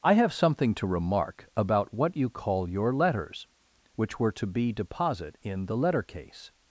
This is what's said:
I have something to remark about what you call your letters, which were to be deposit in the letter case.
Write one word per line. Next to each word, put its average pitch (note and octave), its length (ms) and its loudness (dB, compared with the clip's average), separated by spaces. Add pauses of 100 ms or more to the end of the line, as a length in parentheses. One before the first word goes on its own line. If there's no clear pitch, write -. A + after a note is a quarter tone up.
I F#3 100 6
have A3 200 4
something D3 420 2
to - 120 -4
remark F2+ 680 0
about G#2 380 2
what D3+ 240 -2
you C3+ 100 2
call F#2 400 -2
your G2 240 0
letters, C3+ 540 -2 (500)
which - 240 -2
were A2+ 120 2
to - 160 -6
be A#2 240 -2
deposit G#2+ 720 -6
in F#2+ 240 -6
the A2 100 -2
letter D#3 240 0
case. - 500 -16 (200)